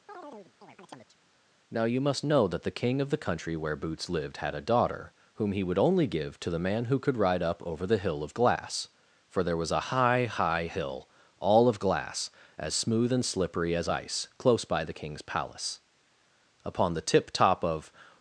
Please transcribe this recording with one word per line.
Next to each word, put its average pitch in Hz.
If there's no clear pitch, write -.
Now, 113
you 120
must 143
know 143
that 85
the -
king 127
of 139
the 151
country 82
where 76
Boots 80
lived 73
had 73
a 73
daughter, 92
whom 104
he 98
would 90
only 160
give 73
to -
the 82
man 104
who 127
could 131
ride 90
up 85
over 85
the 104
hill 80
of 76
glass, -
for 95
there 85
was 82
a 78
high, 127
high 85
hill, 69
all 107
of 113
glass, 85
as 78
smooth 117
and 123
slippery 85
as 85
ice, -
close 120
by 80
the 82
King's 76
palace. -
Upon 87
the 80
tip -
top 95
of 80